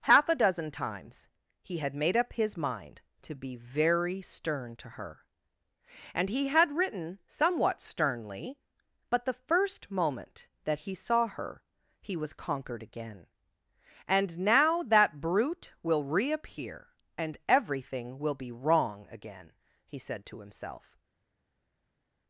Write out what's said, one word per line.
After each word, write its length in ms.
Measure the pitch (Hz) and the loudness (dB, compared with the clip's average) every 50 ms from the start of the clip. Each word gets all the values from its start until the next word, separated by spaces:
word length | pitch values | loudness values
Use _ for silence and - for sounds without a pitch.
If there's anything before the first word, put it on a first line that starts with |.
| - | 8
Half 240 | - 254 277 294 - | 8 8 8 8 4
a 60 | 330 | 2
dozen 360 | 233 233 196 170 - 156 156 | 4 4 4 4 2 -4 -4
times 580 | - - 139 117 104 98 78 - - - - _ _ _ _ _ _ _ | -4 -2 -2 -2 -2 -6 -8 -12 -14 -16 -16 _ _ _ _ _ _ _
he 160 | _ - 180 | _ -8 -6
had 160 | 160 147 143 139 | -2 -2 -2 -2
made 240 | 143 151 170 185 | 0 0 2 2
up 160 | 233 240 _ - | 2 0 _ -2
his 240 | - 220 214 - | -2 -2 -2 0
mind 460 | 170 151 135 120 101 80 71 - - _ _ _ _ | -2 -2 -2 -2 -4 -10 -14 -18 -20 _ _ _ _
to 140 | - - 151 | -12 -12 -10
be 200 | 131 135 131 127 | -8 -8 -8 -8
very 640 | 117 120 120 127 147 156 165 170 170 175 175 185 196 | -10 -12 -4 0 2 4 4 4 2 2 -2 -4 -6
stern 560 | 180 - - - - 165 151 135 123 120 117 | -6 -6 -8 -4 -2 -2 -2 -2 -4 -8 -10
to 120 | - - 117 | -12 -14 -14
her; 380 | - - 101 82 78 _ _ _ _ _ _ _ _ _ _ _ _ _ _ _ - - - - - | -10 -10 -10 -10 -10 _ _ _ _ _ _ _ _ _ _ _ _ _ _ _ -20 -20 -20 -6 -2
and 120 | - 185 | -2 0
he 200 | 190 208 269 285 | 0 0 -2 -2
had 240 | 269 277 320 349 285 | 4 4 4 4 4
written 480 | 285 311 370 - - 190 160 165 190 - _ | 2 0 0 0 -2 -4 -6 -6 -8 -12 _
somewhat 520 | _ - - 294 349 359 302 190 131 - - | _ 0 2 2 2 4 4 2 2 2 0
sternly, 800 | - - - - 160 143 123 120 110 104 98 98 135 208 285 _ _ _ _ _ _ _ _ _ _ _ | -8 -10 0 0 2 2 2 -2 -6 -8 -8 -8 -8 -10 -10 _ _ _ _ _ _ _ _ _ _ _
but 140 | 247 247 - | 0 0 0
the 140 | 262 247 - | -2 -6 -6
first 520 | _ - 320 370 403 381 - - - - | _ 2 2 2 2 2 -2 -8 -8 -4
moment 560 | 196 185 170 151 135 110 - - _ - - _ _ _ _ | 0 2 2 2 0 -2 -10 -12 _ -18 -20 _ _ _ _
that 280 | 156 151 147 - 196 | -2 -2 -2 -2 -8
he 40 | 190 | -8
saw 320 | 170 - - 233 233 233 | -6 -2 0 2 2 2
her 360 | 214 - - - - - - _ _ _ _ _ _ _ _ | 0 -2 -6 -8 -8 -8 -12 _ _ _ _ _ _ _ _
he 160 | - - 190 | -8 -6 -4
was 160 | 160 151 147 - | -4 -4 -4 -6
conquered 480 | - - - 151 139 131 - 123 107 | -8 -2 -2 -2 -2 -2 -6 -8 -8
again. 460 | 110 104 - 117 113 113 107 95 87 _ _ _ _ _ _ _ _ _ _ _ _ - - - - | -8 -10 -10 -10 -8 -8 -10 -12 -16 _ _ _ _ _ _ _ _ _ _ _ _ -20 -20 -20 -2
"And 320 | - 190 196 196 180 165 170 | 2 2 2 2 0 -2 0
now 420 | 185 202 226 262 294 320 330 349 | 2 4 6 6 6 4 2 0
that 400 | 339 220 220 208 208 175 156 143 | 2 4 6 6 6 6 2 -4
brute 540 | 143 165 180 202 240 294 349 _ - - - _ - | -2 2 2 2 2 2 -2 _ -10 -16 -16 _ 0
will 200 | 165 165 151 143 | 2 2 2 2
reappear, 840 | 139 147 190 240 285 302 302 - - - - 131 101 80 - - _ _ _ _ _ _ | 2 0 0 2 2 -2 -4 -4 -12 -12 -10 -10 -8 -10 -12 -16 _ _ _ _ _ _
and 220 | - 165 156 151 - _ | -6 -4 -4 -6 -8 _
everything 720 | - 240 285 233 165 143 135 127 - - 127 120 120 131 | 4 4 4 4 0 -4 -4 -4 -6 -6 -6 -6 -6 -8
will 160 | 135 147 156 180 | -2 -2 -2 -2
be 180 | 139 135 120 | -2 -6 -10
wrong 560 | 117 117 131 151 165 160 131 110 104 101 101 - | -10 -4 2 4 4 4 4 2 -4 -10 -14 -16
again," 420 | - 107 - 110 98 92 90 80 _ _ _ _ _ _ _ | -16 -14 -12 -12 -14 -14 -16 -18 _ _ _ _ _ _ _
he 140 | _ - 131 | _ -10 -10
said 260 | - - 120 101 - | -6 -6 -8 -8 -8
to 140 | - - 113 | -12 -12 -12
himself. 580 | 101 101 - - - 87 65 - - _ _ _ _ _ _ _ _ _ _ _ _ _ _ _ _ _ _ _ _ _ _ _ _ _ _ _ _ | -12 -12 -10 -8 -8 -8 -10 -12 -16 _ _ _ _ _ _ _ _ _ _ _ _ _ _ _ _ _ _ _ _ _ _ _ _ _ _ _ _